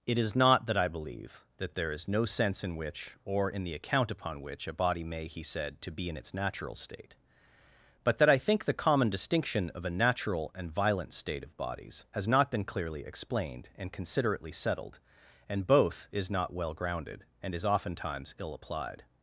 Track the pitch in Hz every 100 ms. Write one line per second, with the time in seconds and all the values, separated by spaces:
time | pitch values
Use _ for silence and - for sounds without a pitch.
0 | - 120 110 123 131 127 113 98 90 82
1 | 76 58 53 - _ _ 95 - 82 76
2 | - 104 117 - 107 95 98 80 78 -
3 | - - - 98 95 98 90 76 - 139
4 | 117 - 85 73 71 71 - 78 90 87
5 | 82 82 82 - 80 80 73 71 - 78
6 | 87 73 - 95 98 - 69 57 - -
7 | - - _ _ _ _ - _ _ _
8 | - - 151 135 - 214 - - - 143
9 | 117 95 - 165 - 107 87 87 87 87
10 | 120 127 - 87 78 92 87 80 101 98
11 | 73 - - 73 67 - 65 52 53 -
12 | - 107 98 131 139 110 95 98 82 76
13 | - - - 120 78 62 - - 92 -
14 | 92 - 117 101 80 - 113 92 53 -
15 | _ - - - - 101 95 139 90 -
16 | - 104 92 98 87 87 80 78 87 85
17 | 60 - - _ 95 85 101 101 - 87
18 | 85 69 69 - 85 71 - 80 62 50
19 | - _